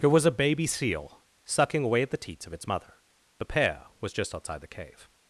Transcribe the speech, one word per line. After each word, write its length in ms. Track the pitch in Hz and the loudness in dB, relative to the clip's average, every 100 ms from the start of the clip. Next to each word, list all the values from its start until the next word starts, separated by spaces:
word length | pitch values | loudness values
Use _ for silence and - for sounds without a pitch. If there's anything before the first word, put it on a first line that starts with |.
It 60 | 147 | 6
was 180 | 156 | 6
a 60 | 160 | 6
baby 340 | 120 143 151 | 4 2 2
seal 560 | 160 - 127 80 71 - _ _ | 0 0 -2 -2 -6 -18 _ _
sucking 380 | - - 143 156 | -4 2 2 2
away 180 | 123 120 | 2 2
at 80 | 135 | 2
the 80 | 156 | -4
teats 300 | - 82 - | -8 -14 -12
of 60 | |
its 140 | 82 - | -10 -4
mother. 280 | 92 - - _ _ _ _ | -6 -6 -20 _ _ _ _
The 60 | |
pair 380 | 107 156 117 73 - _ | -4 0 0 -2 -14 _
was 140 | 104 | -6
just 200 | - - | -4 -4
outside 280 | 85 - 80 | -6 -10 -10
the 40 | - | -12
cave. 440 | - 82 - - _ | -14 -14 -18 -20 _